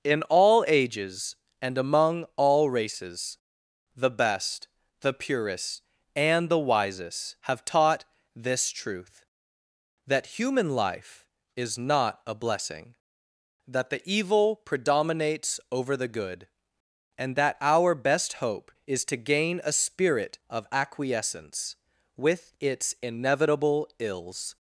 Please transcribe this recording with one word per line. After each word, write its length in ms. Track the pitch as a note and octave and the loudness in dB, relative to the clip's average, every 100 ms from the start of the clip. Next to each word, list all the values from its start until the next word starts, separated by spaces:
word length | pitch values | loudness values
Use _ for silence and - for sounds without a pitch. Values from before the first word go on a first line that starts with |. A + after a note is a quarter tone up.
In 200 | C#3+ D3+ | 2 0
all 420 | D#3 E3 G3+ A3+ G3 | 4 6 8 6 6
ages 680 | D3+ B2 A2 G2 F#2 - - _ _ | 4 4 -2 -8 -8 -12 -12 _ _
and 160 | B2+ B2+ | -4 -2
among 480 | C3+ D3 D#3+ E3+ D#3+ | 2 4 4 0 -6
all 360 | - C#3+ C#3+ D3+ | 0 4 4 4
races 680 | B2 A2 - F2+ F2 - - _ _ _ _ _ | 2 -2 -6 -12 -10 -12 -14 _ _ _ _ _
the 140 | B2 B2+ | -2 -2
best, 580 | A#2 A2+ G2 - - - _ _ _ | 2 0 0 -4 -10 -16 _ _ _
the 120 | C#3 | -4
purest, 720 | C3 - C3 G#2 F#2 - - _ _ _ | -4 -4 -2 -2 -4 -8 -10 _ _ _
and 340 | - D#3 E3 E3+ | 0 2 2 2
the 100 | E3 | 2
wisest 760 | C#3 A2 G2 F#2 E2+ - - - | 4 2 2 -4 -10 -10 -12 -10
have 220 | - B2+ | -6 -4
taught 420 | - E3 D#3 D#3 - _ _ | 0 4 4 2 -6 _ _
this 360 | A#2 A#2+ B2+ - | -8 -4 -2 -2
truth 540 | - - F#2 F#2 - _ _ _ _ _ _ _ _ - | -4 -8 -10 -12 -20 _ _ _ _ _ _ _ _ -2
that 300 | C3+ - - | -2 -2 -4
human 380 | B3 C4+ F3 | 0 0 0
life 520 | B2+ F#2+ F2+ - - _ _ _ | 0 -2 -4 -14 -20 _ _ _
is 220 | - A#2+ A2 | -8 -6 -6
not 440 | B2+ D3 A2+ - | 0 2 0 -4
a 80 | - | -12
blessing; 600 | A2 A#2 G2+ - D#2+ A#2+ _ _ _ _ _ _ _ - | -6 -4 -4 -6 -12 -16 _ _ _ _ _ _ _ -6
that 240 | B2+ B2+ | -4 -2
the 100 | C#3+ | -6
evil 520 | F3 G#3 F#3 G#3 G#3+ | -2 -2 2 4 4
predominates 1040 | G#3+ - C3+ B2 C#3+ D#3+ D#3+ D3+ D#3 - - _ | 0 -4 -2 2 2 2 0 -2 -2 -6 -8 _
over 240 | B2+ B2+ | -4 -2
the 120 | C3+ B2+ | -2 -2
good; 400 | A2+ F#2+ F2 F#2+ _ _ _ _ _ _ | -4 -6 -10 -16 _ _ _ _ _ _
and 200 | - C3 | -8 -4
that 220 | C3 C#3+ - | 0 0 2
our 320 | C#3+ D#3+ F3+ | 2 4 4
best 480 | D#3 C3 E3 - - | 2 2 2 0 -4
hope 300 | B2 G2+ _ _ - | -4 -4 _ _ -4
is 160 | C3 | -4
to 140 | - B2 | -2 -6
gain 420 | A2+ D3 E3 F3 | 0 0 0 -4
a 80 | D3+ | -4
spirit 680 | D3 - - F#3 B2+ G2 - _ | -2 -4 0 0 0 -4 -10 _
of 160 | A2+ G#2 | -10 -4
acquiescence 1040 | C3+ C#3 - C3+ A2+ - F2 D2+ - - - _ _ _ | -4 -4 -6 -4 -2 -4 -10 -12 -12 -10 -14 _ _ _
with 380 | - C#3+ - - _ | -2 0 0 -6 _
its 340 | C#3+ B2+ - - | -4 -2 -6 -6
inevitable 880 | B2 A#2 C3 C#3 D3+ D3 D3 D3 - _ | -10 -4 0 2 2 2 2 0 -4 _
ills. 560 | A2 F#2 F2 - - - _ | -6 -6 -10 -12 -12 -14 _